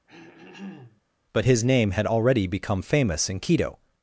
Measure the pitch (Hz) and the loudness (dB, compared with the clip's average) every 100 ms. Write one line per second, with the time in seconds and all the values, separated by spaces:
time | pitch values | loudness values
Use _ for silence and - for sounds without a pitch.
0 | _ 165 165 160 180 180 196 151 123 _ | _ -20 -20 -20 -20 -16 -16 -16 -20 _
1 | _ _ _ 117 107 120 117 131 107 92 | _ _ _ 0 2 2 4 2 2 0
2 | 107 113 117 131 92 95 - 95 - 147 | 0 2 2 2 0 -4 -2 -4 0 0
3 | 120 76 - 98 - 156 78 - _ _ | 0 -2 -4 -6 0 0 0 -8 _ _